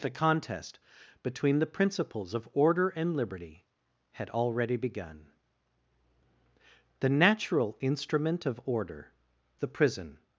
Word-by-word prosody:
The 135 - -2
contest 160 +4 -1 0.4
between 140 +3 +1
the 160 - +3
principles 160 - -2
of 115 0 -5
order 170 +6 +4
and 170 -2 -2
liberty 95 - -6 0.5
had - - -8
already 120 +1 0
begun. 90 -11 -7 1.7
The 135 - +3
natural 175 - +4
instrument 150 +5 -1
of 125 -4 -2
order 105 - -4 0.5
the - - -3
prison. - - 0
130 Hz, 110 wpm, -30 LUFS, 115-160 Hz, 1.7 s, order